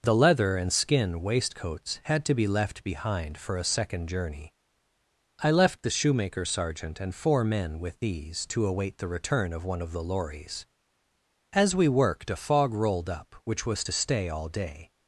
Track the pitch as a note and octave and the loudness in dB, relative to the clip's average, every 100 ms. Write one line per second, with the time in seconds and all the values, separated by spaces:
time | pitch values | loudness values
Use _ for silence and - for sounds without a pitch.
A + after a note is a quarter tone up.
0 | A#2+ A2 D#3 C#3+ G2 F#2+ F2+ - - C#3+ | 4 6 6 6 2 2 0 0 2 2
1 | G2 E2+ F#2 B2 - - F2+ D2+ - - | 2 -2 0 0 -2 -6 -6 -6 -8 -10
2 | - D#3 D3 B2+ G#2 G2+ G#2 - G2 F#2 | -2 -2 2 2 4 2 0 -4 -8 -4
3 | A2+ F#2+ D#2 D2+ - F#2 E2+ - A2 F#2 | -2 -2 -4 -8 -6 -4 -2 -2 -2 -4
4 | E2 F2+ E2+ D2 D#2+ _ _ _ _ _ | -4 -2 -4 -6 -14 _ _ _ _ _
5 | _ _ _ _ D3+ E3 F#3 - A#2+ - | _ _ _ _ 2 6 4 2 -4 0
6 | D3 C3 G2 - F2+ - E2 D#2+ E2 D#2+ | 2 2 0 -4 -4 -2 -2 -4 -8 -6
7 | F#2+ - D#3+ C#3+ A2 G#2+ E2+ D#2 F2 - | -6 -2 2 2 2 0 -2 -4 -8 -4
8 | A#2 E2 D#2 E2 - A#2+ G2+ F#2 G2 - | -4 -4 -6 -10 -4 0 0 0 -2 -4
9 | F#2 F2 - C#3 F#2 E2 F2+ F2+ E2+ E2+ | -6 -6 -2 0 0 -4 -4 -4 -4 -6
10 | E2 F#2+ D#2 D2+ - - - _ _ _ | -2 -2 -2 -8 -12 -12 -14 _ _ _
11 | _ _ _ _ _ G3 G3+ F#3 D#3+ B2+ | _ _ _ _ _ 2 4 6 6 6
12 | A#2 - - F#2 - D3 C#3 G#2+ A2 F2+ | 4 2 -6 -8 2 4 4 2 2 0
13 | E2+ E2 - - - A2 A#2+ G#2 - - | -2 -8 -10 -10 -4 -4 -2 -4 -2 -4
14 | - B2 F2 D#2 D#2+ G#2 E2+ D2 - _ | 0 0 0 -4 -6 -4 -6 -8 -20 _